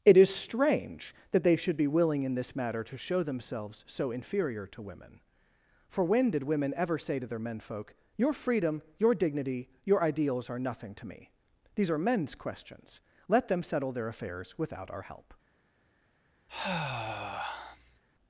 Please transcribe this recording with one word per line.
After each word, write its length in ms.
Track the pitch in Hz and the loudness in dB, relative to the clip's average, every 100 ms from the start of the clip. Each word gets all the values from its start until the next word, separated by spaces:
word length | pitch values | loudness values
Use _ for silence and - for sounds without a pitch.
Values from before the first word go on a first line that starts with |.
It 140 | - 185 | 12 10
is 160 | 190 | 10
strange 800 | - - 226 294 165 92 78 - - - | 6 -6 0 2 2 -2 -12 -14 -18 0
that 140 | 190 | 4
they 120 | 165 | 6
should 220 | 165 - 156 | 4 2 0
be 80 | |
willing 380 | 147 160 165 147 | 2 4 4 2
in 100 | 135 | 0
this 220 | 123 123 | -2 -4
matter 280 | - 120 113 | -4 -2 -2
to 140 | 107 127 | -6 -10
show 240 | - 180 | -2 -2
themselves 640 | 151 127 - 117 104 - | 0 -4 -6 -8 -8 -12
so 240 | - - 139 | -12 -4 -4
inferior 560 | 123 117 202 156 110 95 | -4 -4 -2 -2 -4 -8
to 140 | - | -12
women; 380 | 101 85 - - _ _ _ _ _ _ _ | -12 -12 -18 -20 _ _ _ _ _ _ _
for 160 | - | -2
when 260 | 170 226 254 | 2 4 4
did 140 | 156 | 0
women 280 | 135 151 139 143 | 0 0 0 -2
ever 200 | 170 156 | -2 -2
say 220 | - 139 | -2 -4
to 80 | 120 | -4
their 100 | 113 | -6
menfolk: 580 | 113 113 - 107 107 - _ | -6 -8 -8 -10 -10 -18 _
"Your 160 | - 262 | -2 -2
freedom, 500 | - - 233 165 151 - _ | 0 -2 0 0 -2 -10 _
your 160 | 220 | 2
dignity, 580 | 196 170 143 131 127 127 _ | 4 0 0 -4 -6 -8 _
your 180 | - 202 | 0 2
ideals 480 | 160 147 147 127 120 | 2 2 0 0 -4
are 100 | 123 | -4
nothing 360 | 127 117 104 | -4 -6 -12
to 120 | 101 104 | -12 -14
me. 240 | - - _ _ _ _ | -14 -20 _ _ _ _
These 160 | - 180 | -2 0
are 80 | 151 | 2
men's 340 | 196 247 139 | 2 0 -2
questions; 680 | - - 92 - - - - _ _ - | -6 -10 -10 -14 -20 -20 -20 _ _ 2
let 220 | 226 - | 2 4
them 140 | 180 | -2
settle 300 | - 156 131 | 0 -2 -2
their 160 | 123 113 | -2 -4
affairs 500 | 110 104 90 92 - | -6 -8 -8 -10 -6
without 320 | 160 - 95 | -6 -6 -10
our 100 | 92 | -12
help"? 340 | - - _ - _ _ _ _ _ _ _ _ _ _ _ - 196 170 147 123 110 104 104 - - - - - - _ _ _ | -12 -18 _ -20 _ _ _ _ _ _ _ _ _ _ _ -8 -4 -4 -4 -6 -6 -8 -8 -8 -8 -8 -14 -20 -20 _ _ _